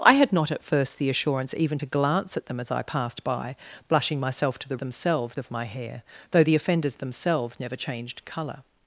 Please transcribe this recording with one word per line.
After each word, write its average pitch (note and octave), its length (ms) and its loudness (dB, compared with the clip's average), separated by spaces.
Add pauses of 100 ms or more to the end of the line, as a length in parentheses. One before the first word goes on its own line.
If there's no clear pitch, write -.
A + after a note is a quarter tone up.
I A#3+ 100 10
had C#4 200 6
not D#3+ 160 2
at - 160 -4
first C#3+ 320 2
the C3+ 140 0
assurance C3 440 0
even D3+ 220 0
to C#3+ 80 -4
glance D3 520 0
at - 80 -4
them B2 160 -6
as A#2+ 100 -6
I B2 120 0
passed B2 420 -4
by, B2+ 320 -4 (320)
blushing D3 320 2
myself C3 380 -2
to - 100 -12
the C3 80 -2
themselves B2+ 640 -4
of B2+ 120 -8
my A#2 140 -6
hair, A#2 380 -10 (300)
though E3 120 8
the D#3 120 6
offenders D3+ 400 0
themselves C3 640 -2
never B2+ 180 -6
changed A#2+ 480 -8
colour. C#3+ 380 -8 (240)